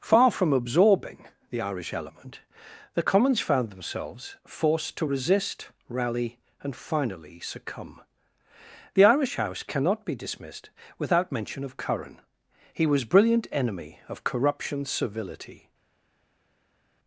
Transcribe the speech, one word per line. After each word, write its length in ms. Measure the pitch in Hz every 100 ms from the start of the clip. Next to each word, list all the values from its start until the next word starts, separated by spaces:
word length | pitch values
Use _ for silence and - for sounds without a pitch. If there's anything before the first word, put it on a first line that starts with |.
Far 300 | - 220 254
from 200 | - 170
absorbing 760 | 135 120 139 214 185 - - - _ _
the 100 | 117
Irish 320 | 101 92 85
element, 480 | 90 78 - 131 - _ - - - -
the 80 | -
Commons 360 | - 202 262 247
found 300 | - 135 113
themselves 640 | 95 - 92 78 123 - -
forced 520 | - - 156 160 - -
to 80 |
resist, 680 | 151 135 127 196 - - - _ _
rally, 500 | 123 120 120 120 - _ _
and 120 | 143
finally 680 | 131 - 156 131 87 80 85
succumb. 600 | - - - - 87 - - _ _ _ _ - - - -
The 100 | -
Irish 320 | 202 277 285 -
House 260 | 101 92
cannot 420 | - 143 147 214
be 100 | -
dismissed 560 | 123 101 - 80 - - _ - -
without 360 | 147 175 185
mention 300 | 123 104 -
of 140 | 135 -
Curran. 440 | - 107 69 62 _ _ _ _ _
He 140 | - 160
was 180 | 143
brilliant 440 | 120 185 226 233 -
enemy 480 | 147 123 95 78 - -
of 160 | 113
corruption 600 | - 123 139 - - 143
servility. 840 | 139 - 123 107 95 78 - - _ _ _ _ _ _ _ _ _ _ _ _ _ _